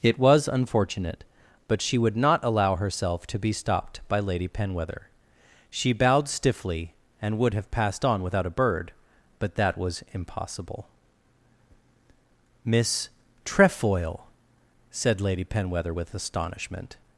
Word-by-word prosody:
It 115 Hz, -1 st, +5 dB
was 140 Hz, +3 st, +7 dB
unfortunate; 105 Hz, -8 st, -1 dB, 0.4 s
but -, -, +1 dB
she 130 Hz, -, +1 dB
would 115 Hz, -2 st, +2 dB
not 150 Hz, +7 st, +5 dB
allow 105 Hz, -5 st, +3 dB
herself 90 Hz, -2 st, -3 dB
to 115 Hz, -, -5 dB
be 110 Hz, +1 st, 0 dB
stopped -, -, -3 dB
by 100 Hz, -, +1 dB
Lady 90 Hz, -3 st, -2 dB
Penwether. 95 Hz, -6 st, -6 dB, 0.6 s
She 125 Hz, -, +1 dB
bowed 130 Hz, +5 st, +5 dB
stiffly 95 Hz, -, -2 dB, 0.3 s
and 105 Hz, 0 st, -2 dB
would 120 Hz, -1 st, +3 dB
have 105 Hz, +1 st, -4 dB
passed 105 Hz, -2 st, -1 dB
on 115 Hz, -8 st, +2 dB
without 95 Hz, +1 st, -1 dB
a -, -, -3 dB
bird, 85 Hz, -, 0 dB, 0.5 s
but -, -, -4 dB
that -, -, +1 dB
was 90 Hz, -1 st, -4 dB
impossible. 85 Hz, -3 st, -9 dB, 1.8 s
"Miss 115 Hz, 0 st, +2 dB, 0.4 s
Trefoil!" 100 Hz, -, +3 dB, 0.6 s
said 115 Hz, -4 st, +1 dB
Lady 95 Hz, -2 st, -1 dB
Penwether 90 Hz, -5 st, -3 dB
with 85 Hz, 0 st, -7 dB
astonishment. -, -, -6 dB
105 Hz, 130 wpm, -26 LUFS, 90-120 Hz, 1.8 s, was